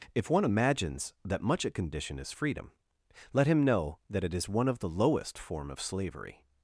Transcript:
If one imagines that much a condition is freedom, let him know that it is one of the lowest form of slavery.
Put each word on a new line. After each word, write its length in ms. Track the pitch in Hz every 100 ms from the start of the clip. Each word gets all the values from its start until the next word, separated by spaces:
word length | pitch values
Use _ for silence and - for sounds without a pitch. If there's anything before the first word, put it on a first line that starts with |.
| -
If 160 | 120 -
one 160 | 175
imagines 680 | 175 104 127 143 82 67 - _
that 180 | - 92
much 240 | 107 180
a 60 | -
condition 480 | - 85 73 - 69
is 120 | 67
freedom, 420 | - 151 117 - _ _ _ _ - -
let 140 | 131 139
him 160 | 160
know 360 | 139 107 76 - _
that 140 | 101
it 100 | 90
is 160 | 87 -
one 180 | 107 131
of 120 | 123
the 100 | 92
lowest 480 | 82 127 123 - -
form 320 | - 78 71
of 100 | 67
slavery. 680 | - 95 95 69 50 - _ _